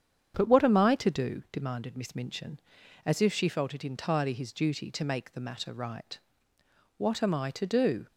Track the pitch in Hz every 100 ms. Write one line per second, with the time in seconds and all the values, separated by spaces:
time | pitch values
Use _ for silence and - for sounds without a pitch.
0 | _ _ _ - 214 254 269 202 208 277
1 | 202 139 123 131 - - 135 123 120 123
2 | 120 117 127 - - 143 _ - - -
3 | - 156 214 - 175 - 139 143 143 131
4 | - 156 139 120 123 - 156 143 117 -
5 | 147 127 - - 123 120 - 117 120 113
6 | - - _ _ _ _ _ _ _ _
7 | 208 226 214 151 135 - 185 240 247 117
8 | -